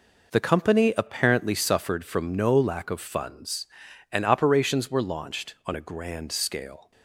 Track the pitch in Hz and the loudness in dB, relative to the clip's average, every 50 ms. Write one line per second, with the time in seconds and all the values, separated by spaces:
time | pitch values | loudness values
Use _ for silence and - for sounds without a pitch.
0 | _ _ _ _ _ _ - 113 - - 170 180 - - 214 220 226 226 - - | _ _ _ _ _ _ -2 -2 2 4 2 4 4 4 4 6 4 4 2 0
1 | - - - - - 123 120 123 - 107 104 - - - 98 90 - - 90 85 | -4 -4 -2 2 4 4 4 4 2 0 -2 -2 0 0 0 0 0 -2 -4 -4
2 | 85 - - 92 82 85 90 98 107 117 127 139 131 104 85 85 - - 92 82 | -4 -4 -4 -4 -2 -2 -2 0 2 4 4 4 4 2 -2 -6 -6 -8 -8 -8
3 | - - - - 65 62 - - 71 - - - - _ - - - - - - | -8 -6 -6 -6 -6 -6 -12 -14 -10 -10 -10 -10 -10 _ -18 -20 -20 -20 -20 -20
4 | _ _ - 104 104 104 123 - 156 143 143 139 135 - - 135 120 - 131 135 | _ _ -4 0 4 4 4 4 4 4 4 4 2 2 0 -2 -2 -2 -2 -2
5 | 113 92 85 78 71 - - - - - - _ _ - 85 78 76 - 90 82 | -2 -2 -4 -6 -6 -8 -10 -12 -12 -12 -18 _ _ -8 -8 -6 -8 -10 -10 -10
6 | 85 87 85 80 80 76 - - - - - 73 67 67 67 - - _ _ _ | -8 -8 -8 -8 -8 -6 -4 -4 -4 -4 -6 -8 -10 -12 -16 -20 -20 _ _ _